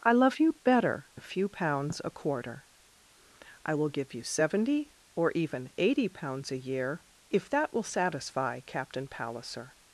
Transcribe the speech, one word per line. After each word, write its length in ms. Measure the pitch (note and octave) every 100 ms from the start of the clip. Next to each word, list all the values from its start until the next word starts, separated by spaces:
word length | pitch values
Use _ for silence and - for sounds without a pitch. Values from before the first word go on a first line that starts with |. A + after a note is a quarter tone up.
I 100 | A#3
love 260 | A#3+ C4 -
you 160 | D#4+ -
better 420 | - B3 E3+ - -
a 60 | -
few 280 | - F#3 G3
pounds 540 | - E3 C#3 D3 -
a 60 | E3
quarter. 540 | - D#3+ C3+ A#2+ B2 _ _ _ _ _ _ _ _ - -
I 120 | - D3+
will 120 | D3+
give 260 | C#3+ C3+
you 100 | A#2+
seventy, 680 | - - D#3 G3 A#3 D4 C#4+ _ _
or 160 | - E3 -
even 340 | D#3 B2+ B2+ -
eighty 300 | F#3 C#4+ G#3
pounds 420 | - C#3 C3 C#3
a 80 | C3
year, 460 | B2+ C3 B2+ E3 _ _ _
if 180 | G3+ -
that 220 | C#4+ D#4
will 120 | A3+
satisfy 800 | - - F3+ C#3+ - - C3 B2
Captain 440 | - D3 C3 - C3+
Palliser.' 680 | - A#2 A#2 - A#2+ B2 - _